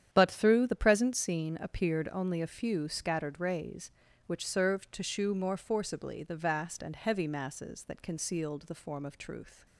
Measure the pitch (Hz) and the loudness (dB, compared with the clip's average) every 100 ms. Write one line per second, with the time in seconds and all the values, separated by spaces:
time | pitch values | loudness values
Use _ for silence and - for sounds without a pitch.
0 | _ - 185 - 214 226 247 - 220 208 | _ 6 6 6 6 6 4 4 6 6
1 | 247 247 - 170 156 165 185 - 175 160 | 4 0 -2 -2 -2 -4 -6 0 0 2
2 | 160 190 185 170 165 - 233 185 151 - | -2 -2 -2 -2 -4 -4 -2 0 -2 -4
3 | - 160 151 151 180 175 - 175 - _ | -2 -2 -2 -4 -2 -2 -6 -10 -14 _
4 | _ _ - 170 - 196 185 196 - - | _ _ -8 -6 -2 2 2 2 -4 -8
5 | 180 - 202 196 185 190 - 220 202 156 | -4 0 0 0 0 -4 -2 -2 0 -6
6 | 139 - 156 165 165 156 170 - 160 151 | -6 -8 -8 -2 0 0 -2 -8 -10 -4
7 | 220 202 156 147 135 - - - - 143 | -2 0 -2 -2 -6 -8 -12 -12 -12 -10
8 | - 160 - 175 156 147 147 165 - 147 | -8 -6 -4 -2 -2 -6 -10 -12 -8 -6
9 | 143 - - - - - - | -8 -10 -12 -12 -14 -20 -20